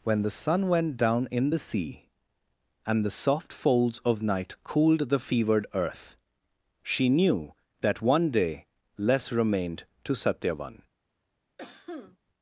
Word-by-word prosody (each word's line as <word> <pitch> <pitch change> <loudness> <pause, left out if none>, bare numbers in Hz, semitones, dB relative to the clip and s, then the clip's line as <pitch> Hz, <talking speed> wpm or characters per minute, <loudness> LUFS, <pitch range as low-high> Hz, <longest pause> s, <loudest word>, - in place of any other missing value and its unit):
When 110 -2 +1
the 105 - -1
sun 175 - +1
went 165 -6 +1
down 120 +2 +2
in 125 +4 0
the 165 - +1
sea 100 - -5 0.8
and 110 -1 +1
the 105 - -1
soft 140 - 0
folds 120 -2 +1
of 115 -3 +1
night 95 -4 -2
cooled 155 -2 +3
the 140 -1 +2
fevered 110 -4 +1
earth, - - -5 0.7
she 130 -1 +1
knew 140 - +2 0.3
that - - 0
one 155 +8 +3
day 80 - -1 0.3
less 125 +4 +1
remained 100 -8 -1 0.2
to - - -1
Satyavan. - - -3
120 Hz, 130 wpm, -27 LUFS, 105-145 Hz, 0.8 s, cooled